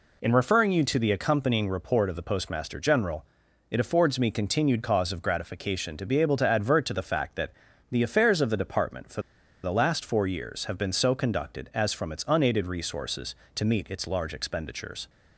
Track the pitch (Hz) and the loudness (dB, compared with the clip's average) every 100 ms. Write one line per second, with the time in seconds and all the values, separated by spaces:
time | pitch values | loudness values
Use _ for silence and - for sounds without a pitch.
0 | _ _ 117 123 - 226 214 180 135 135 | _ _ 4 4 6 4 6 4 2 2
1 | 113 98 - 147 135 113 101 92 - 123 | 2 2 2 2 2 2 0 -2 0 2
2 | 98 85 - 98 - 80 78 71 - 143 | 2 -2 -2 -4 -2 -6 -6 -4 2 2
3 | 95 76 - _ _ _ _ 117 117 170 | 2 -4 -10 _ _ _ _ -2 2 4
4 | 165 127 117 107 101 - 151 120 117 98 | 4 2 0 0 -2 0 2 2 2 0
5 | 90 90 98 85 - 90 101 95 - 78 | 0 -2 -2 -2 -4 -8 -4 -4 -6 -8
6 | 98 135 156 139 120 110 104 156 - 92 | -2 0 2 2 2 2 2 0 0 -6
7 | - 78 69 - 76 - - _ _ 120 | -2 -4 -4 -6 -6 -8 -20 _ _ 0
8 | 117 214 233 175 127 107 92 - 87 62 | 2 4 4 4 2 0 0 0 -2 -6
9 | - - - _ _ _ 90 98 143 160 | -10 -10 -10 _ _ _ -2 2 2 -2
10 | - 110 98 87 57 - - 101 98 90 | -2 0 0 -2 -8 -8 -8 -4 -2 0
11 | 127 127 127 92 71 67 69 113 107 - | 0 2 0 0 -4 -10 -6 -2 -2 -2
12 | 85 78 - 160 131 110 87 87 82 78 | -6 -6 -2 2 2 2 -2 -4 -4 -6
13 | 64 - - - - - 107 113 82 90 | -6 -8 -8 -12 -14 -2 0 0 -2 -8
14 | - 92 80 76 - 82 76 - - - | -4 -4 -4 -6 -6 -6 -6 -10 -12 -12
15 | - _ _ | -16 _ _